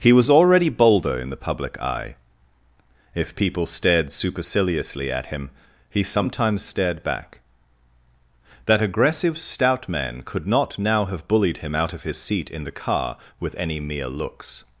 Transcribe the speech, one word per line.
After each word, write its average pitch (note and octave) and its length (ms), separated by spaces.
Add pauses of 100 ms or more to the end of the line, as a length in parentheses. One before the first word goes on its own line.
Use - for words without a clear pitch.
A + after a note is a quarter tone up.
He A#2+ 120
was B2 180
already F3+ 380
bolder G2+ 500
in B1+ 100
the C2+ 140
public C#2 360
eye. A#1 360 (960)
If - 220
people F2+ 320
stared E2+ 420
superciliously E2+ 1000
at C2 160
him, C#2 240 (400)
he G#2 100
sometimes G#2+ 640
stared F2 380
back. - 380 (1200)
That G#2+ 160
aggressive C3+ 560
stout - 500
man B1+ 380
could E2+ 220
not A#2+ 320
now G#2+ 260
have F2+ 220
bullied G#2 300
him D2+ 180
out D#2+ 180
of D#2 80
his D#2 160
seat F#2 320
in D#2 140
the D2 80
car C2+ 440 (240)
with E2 200
any D#2+ 200
mere D2 280
looks. - 560 (160)